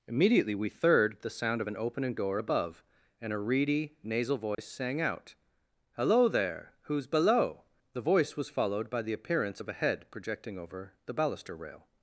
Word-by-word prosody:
Immediately 130 - +4
we 105 +1 -2
third 110 - +4
the 115 - -5
sound 115 0 -1
of 105 - -3
an 105 -1 -5
opening 120 +2 -3
door 95 +1 -1
above, 85 -6 -1 0.4
and 110 -2 -5
a 105 - -2
reedy, 145 +7 +1
nasal 120 +5 -1
voice 105 -1 -5
sang 130 +6 -4
out: 165 - -3 0.6
"Hello, 240 +2 +6
there! 90 - -2
Who's 145 -3 -3
below?" 155 +4 +3 0.3
The - - -5
voice - - +3
was - - -4
followed 105 +2 -1
by 120 -1 -1
the 110 0 -3
appearance 105 - -2
of - - -10
a - - -3
head - - -1
projecting 95 - -8
over 95 +2 -11
the - - -7
baluster - - -2
rail. - - -14
115 Hz, 180 wpm, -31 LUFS, 105-140 Hz, 0.6 s, Hello